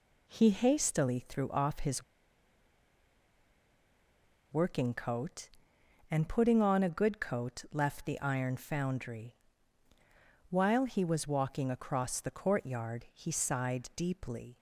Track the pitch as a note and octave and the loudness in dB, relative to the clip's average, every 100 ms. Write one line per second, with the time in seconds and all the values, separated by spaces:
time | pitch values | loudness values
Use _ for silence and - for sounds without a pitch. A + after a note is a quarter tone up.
0 | _ _ _ - A3+ F#3+ B3 D4+ - - | _ _ _ 4 6 6 4 4 2 2
1 | C3 B2 - - C3+ - C#3+ - D3 B2+ | 0 0 -4 -4 -2 0 -2 0 -2 -4
2 | - _ _ _ _ _ _ _ _ _ | -8 _ _ _ _ _ _ _ _ _
3 | _ _ _ _ _ _ _ _ _ _ | _ _ _ _ _ _ _ _ _ _
4 | _ _ _ _ _ D3 F#3 - B2 A#2 | _ _ _ _ _ 0 0 0 -2 -2
5 | - A#2+ D3 - - - _ _ _ _ | -4 -4 -4 -10 -18 -20 _ _ _ _
6 | - D#3 D#3+ - A#3 A3+ G3+ F#3+ F#3 D#3+ | -4 -2 0 2 4 6 6 4 2 2
7 | G#3+ G#3 - B2 A#2+ - - D3 C#3+ - | 0 0 -4 -4 -4 -8 -8 -2 -2 -2
8 | - C#3 C#3 C3+ B2+ B2+ - D3+ C3+ C3 | -8 -4 -2 -2 -2 -4 -4 -4 -2 -4
9 | B2 A2+ A#2 _ _ _ _ _ _ _ | -6 -12 -14 _ _ _ _ _ _ _
10 | _ _ - _ _ F3+ G3 A#3+ C4 - | _ _ -20 _ _ 2 4 4 2 0
11 | F3 D#3+ D3 C#3 C3+ - C3 B2+ - C3+ | 0 0 0 0 0 -2 -2 -4 -2 -2
12 | B2+ - C3+ - F#3+ G3+ C3 B2 A2+ A#2+ | -2 -4 -8 -4 0 0 -2 -6 -6 -8
13 | - - E3+ D3+ - C3 B2+ B2+ B2 - | -10 -10 -6 -4 -2 0 0 -2 -6 -4
14 | F3 F3+ - A#2 A#2+ A#2+ | -4 -4 -6 -8 -10 -16